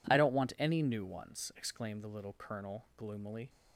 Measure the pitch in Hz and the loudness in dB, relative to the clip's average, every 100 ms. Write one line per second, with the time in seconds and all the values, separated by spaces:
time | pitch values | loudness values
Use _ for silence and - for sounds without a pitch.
0 | - 139 147 135 131 - 151 165 147 113 | 6 6 8 6 2 2 2 4 2 2
1 | 95 87 - - - - - - 113 104 | -2 -8 -10 -12 -12 -8 -10 -4 -6 -4
2 | 107 104 101 - - 104 98 104 - - | -8 -8 -8 -10 -8 -6 -6 -8 -10 -10
3 | 107 104 104 113 127 _ _ | -8 -6 -6 -8 -10 _ _